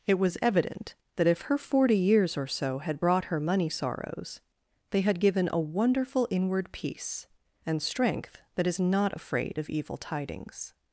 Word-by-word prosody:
It 195 - +6
was 185 -2 +1
evident 210 -1 0 0.2
that 170 -2 +3
if 170 0 +4
her 285 - +1
forty 265 -5 +4
years 190 -3 +4
or 140 -1 -3
so 135 -1 -2
had 155 -1 -5
brought 180 +2 +3
her 160 -3 -2
money 175 +1 +1
sorrows - - -6 0.5
they 195 - +2
had 200 -3 +1
given 190 -3 +4
a 165 - +2
wonderful 250 - +1
inward 185 0 -1
peace - - -6 0.4
and 160 -1 -1
strength 240 +9 -1
that 180 -1 0
is 180 +1 0
not 195 +2 +2
afraid - - -4
of 155 - -4
evil 155 -1 -4
tidings. 145 -3 -8
185 Hz, 170 wpm, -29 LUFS, 160-205 Hz, 0.5 s, It